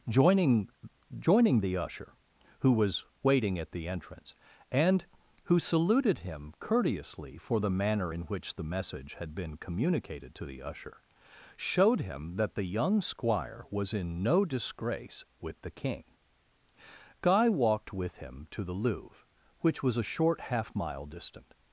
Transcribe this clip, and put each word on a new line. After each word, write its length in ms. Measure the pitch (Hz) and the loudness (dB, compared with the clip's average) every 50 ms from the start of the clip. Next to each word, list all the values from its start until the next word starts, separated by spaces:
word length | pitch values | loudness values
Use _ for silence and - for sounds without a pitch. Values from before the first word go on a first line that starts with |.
| _ 123 | _ 2
Joining 600 | 104 131 131 175 196 196 180 143 120 110 98 - _ _ - - _ _ _ _ 123 113 | 4 6 6 6 6 6 6 6 4 4 2 -2 _ _ -20 -20 _ _ _ _ -12 -2
joining 400 | - 160 185 240 240 214 139 110 | 2 4 6 6 6 6 4 4
the 180 | 95 92 90 | 2 2 0
usher, 380 | 90 80 - - - - - - _ _ _ _ _ _ - - _ | 0 -2 -4 -6 -12 -14 -16 -18 _ _ _ _ _ _ -20 -8 _
who 100 | - 131 | 4 4
was 340 | 123 110 107 101 87 - - _ _ _ | 6 6 4 2 2 -2 -6 _ _ _
waiting 380 | - 135 139 131 110 101 92 85 | 2 4 4 4 2 0 0 -2
at 120 | 82 - | -4 -4
the 160 | - 87 80 | -6 -6 -4
entrance, 460 | 85 92 87 - - - - _ - - _ _ - - _ - _ | -4 -4 -6 -6 -10 -18 -18 _ -20 -20 _ _ -20 -20 _ -10 _
and 340 | - 131 160 185 190 185 - _ - _ _ _ _ _ _ | 0 2 4 4 2 2 0 _ -20 _ _ _ _ _ _
who 160 | - 175 175 | 2 4 4
saluted 600 | - - - 160 165 180 226 269 262 233 151 95 | 4 2 2 2 4 4 2 4 4 2 0 0
him 340 | 82 90 80 73 73 78 - _ | -4 -8 -8 -8 -10 -12 -12 _
courteously 800 | - - 220 247 220 160 104 76 69 - - - 76 67 69 | -4 0 0 2 2 0 -2 -2 -6 -10 -12 -12 -12 -12 -12
for 220 | - - - 123 107 | -16 -4 -2 0 0
the 100 | 98 101 | 2 2
manner 440 | 92 92 98 107 107 104 95 85 | 0 2 2 2 2 0 0 -2
in 100 | 80 87 | -4 -4
which 340 | 85 - 104 90 - - - | -4 -4 -6 -6 -6 -10 -8
the 80 | - 85 | -6 -6
message 520 | 78 87 95 90 - - 78 69 73 - | -4 -4 -4 -4 -4 -8 -10 -10 -12 -10
had 200 | - 87 80 76 | -10 -10 -8 -6
been 220 | 95 90 80 76 | -6 -6 -6 -8
communicated 800 | - - - 85 92 123 175 180 123 - - 82 71 71 64 - | -10 -8 -6 -2 0 0 2 0 0 -2 -6 -12 -10 -10 -16 -12
to 100 | - - | -10 -10
the 160 | 71 67 65 | -10 -10 -10
usher 400 | 65 71 - - - - - - _ _ _ _ _ - - - - - - | -10 -10 -10 -10 -14 -16 -18 -18 _ _ _ _ _ -20 -20 -20 -20 -20 -14
showed 440 | - - - - 180 190 214 254 185 | -10 -8 -2 2 4 4 4 4 2
him 360 | 110 85 69 71 76 82 87 | -2 -4 -6 -6 -8 -6 -2
that 180 | 98 110 101 _ | -2 -2 0 _
the 80 | - 98 | -4 -4
young 380 | 90 92 107 127 180 214 214 | -2 0 0 0 2 2 0
squire 640 | - - - - - 117 110 92 - - 107 113 - - | 0 -2 -8 -2 0 2 2 2 0 -4 -10 -14 -10 -4
was 240 | 104 101 101 98 110 | -2 -2 -2 0 -2
in 300 | 101 90 85 85 85 95 | -2 -2 -2 -2 0 2
no 220 | 113 151 190 202 | 4 4 4 2
disgrace 800 | 160 135 123 - - - - 110 117 104 - 117 - - - - _ _ _ | 2 -2 -6 -6 -8 -10 -6 -4 -4 -4 -4 -6 -12 -14 -16 -16 _ _ _
with 220 | - 80 78 _ | -8 -8 -8 _
the 100 | - 87 | -12 -12
king 340 | - - - 135 101 - - _ _ _ _ _ _ _ _ _ _ _ _ _ _ _ - - - - - - - _ | -10 -6 -4 -4 -4 -6 -10 _ _ _ _ _ _ _ _ _ _ _ _ _ _ _ -20 -20 -20 -20 -20 -20 -20 _
Guy 280 | - 180 185 208 233 233 | 2 4 6 6 6 4
walked 440 | 208 151 123 110 107 107 _ - - | 4 4 4 4 2 0 _ -8 -4
with 240 | 95 90 87 - | -4 -4 -4 -6
him 300 | - - 65 64 69 78 - | -8 -12 -12 -10 -12 -14 -10
to 120 | - - 98 | -6 -6 -4
the 100 | 85 90 | -4 -2
Louvre, 540 | 98 110 123 98 - - - - - _ _ _ _ _ _ _ _ | 0 0 0 0 -2 -6 -14 -20 -20 _ _ _ _ _ _ _ _
which 240 | - 165 151 - - | -2 -2 0 2 0
was 140 | 127 110 | 0 0
a 60 | 120 107 | 0 -2
short 380 | - - - 160 165 165 - | -4 -2 0 2 2 2 0
half 340 | - - 127 117 107 - - | -4 -4 -4 -4 -4 -4 -4
mile 300 | 101 85 78 69 67 73 | -4 -4 -4 -6 -8 -8
distant. 480 | 73 78 87 - - - - - _ - _ _ _ | -10 -10 -12 -12 -12 -14 -18 -20 _ -20 _ _ _